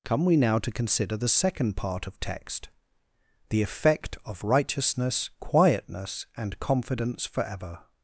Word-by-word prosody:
Come 130 +6 0
we 175 -2 +6
now 115 -7 +4
to 120 - -4
consider 110 0 0
the 120 +3 -1
second 120 - +3
part 95 -2 -5
of - - -12
text: - - -7 0.8
"the 110 0 +2
effect 155 +9 +1
of 105 -3 -11
righteousness, 125 0 +1
quietness 95 0 +2
and 105 -4 -6
confidence 125 -2 -1
forever." 90 -4 -6
115 Hz, 135 wpm, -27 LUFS, 105-130 Hz, 0.8 s, we